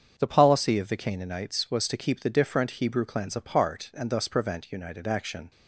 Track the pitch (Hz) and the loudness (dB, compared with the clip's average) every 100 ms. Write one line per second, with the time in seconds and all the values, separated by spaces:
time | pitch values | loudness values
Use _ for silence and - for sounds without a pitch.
0 | _ _ 131 - 143 139 - 107 95 110 | _ _ 2 8 8 8 4 0 0 -4
1 | - 95 90 90 104 - - 117 - - | -4 -4 -6 -6 -4 -6 -2 -2 -2 -4
2 | - 127 - 127 143 135 127 - 120 120 | -2 -2 0 2 2 0 -2 -2 -2 0
3 | 113 110 101 120 - 151 87 85 - - | -2 -4 -4 -8 0 2 2 -2 -14 -8
4 | 117 113 - 127 104 85 - 95 85 82 | -2 -2 0 -2 -2 -6 -8 -10 -10 -8
5 | 87 107 - 90 87 _ | -4 -4 -4 -12 -14 _